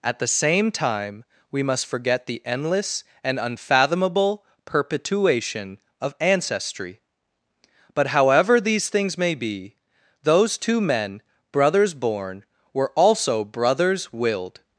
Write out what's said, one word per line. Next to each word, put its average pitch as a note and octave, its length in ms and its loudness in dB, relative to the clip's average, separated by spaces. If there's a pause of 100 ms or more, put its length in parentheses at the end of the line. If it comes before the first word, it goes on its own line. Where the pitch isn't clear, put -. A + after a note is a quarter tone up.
At A#2+ 160 -4
the B2 80 -4
same F#3+ 440 0
time G#2 520 -4 (280)
we C#3 120 -2
must C3 220 -2
forget B2 400 -2
the A#2+ 200 -8
endless D#3 580 -4 (200)
and C3 160 -4
unfathomable E3+ 1040 0 (220)
perpetuation C#3 1120 -2 (220)
of C#3+ 200 -4
ancestry. A#2 800 -4 (920)
But C#3 140 0
however D3+ 520 6
these G#3+ 280 0
things G3 300 -2
may F3 160 0
be, G#2+ 400 -6 (480)
those F3+ 360 4
two A3+ 220 0
men, A2 420 -2 (300)
brothers D#3+ 420 2
born, G2+ 500 -4 (280)
were C3+ 240 -2
also D#3 480 2
brothers C3+ 680 0
willed. A2 480 -4 (180)